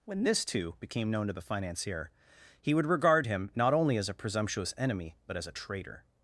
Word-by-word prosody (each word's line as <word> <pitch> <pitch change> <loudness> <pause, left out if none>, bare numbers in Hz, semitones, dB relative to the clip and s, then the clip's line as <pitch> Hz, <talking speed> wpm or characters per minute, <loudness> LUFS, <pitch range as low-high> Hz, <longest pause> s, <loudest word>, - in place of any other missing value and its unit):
When 200 +1 -3
this, 220 -4 +4
too, 85 -2 -3
became 110 -2 -3
known 105 -1 0
to 100 - -3
the 95 - -10
financier, 90 -2 -5 0.5
he 145 - +1
would 160 +1 +4
regard 160 -4 +6
him 100 -2 -2
not 120 +4 +4
only 150 -5 +4
as 100 -1 -1
a 100 - -5
presumptuous 105 -3 -2
enemy, 95 -11 -2
but - - -7
as - - -4
a - - -12
traitor. 95 -2 -9
110 Hz, 210 wpm, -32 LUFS, 95-150 Hz, 0.5 s, regard